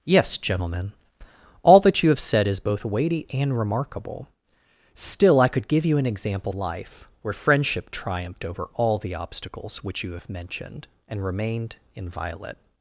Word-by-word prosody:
"Yes, 185 +3 +4
gentlemen, 90 +1 -4 0.7
all 185 +3 +11
that 195 -2 +5
you 165 - +5
have 150 -3 +3
said 105 -2 +3
is 100 -1 -2
both 105 +2 -4
weighty 150 +9 -2
and 135 -1 -2
remarkable. 115 +5 -6 0.7
Still 185 -9 +6
I 125 - +7
could 130 - -4
give 155 +2 +1
you 155 -3 +2
an 140 - 0
example 100 -3 -4
life 90 -4 -9
where - - -5
friendship 145 -1 +1
triumphed 90 0 -6
over 85 - -8
all 115 -2 0
the 90 -2 -8
obstacles 85 +1 -8
which 95 0 -5
you 90 -4 -9
have 85 - -15
mentioned, 90 -2 -11 0.2
and 100 -3 -8
remained 110 +4 -5 0.2
inviolate." 90 -4 -10
105 Hz, 160 wpm, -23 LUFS, 95-140 Hz, 0.7 s, all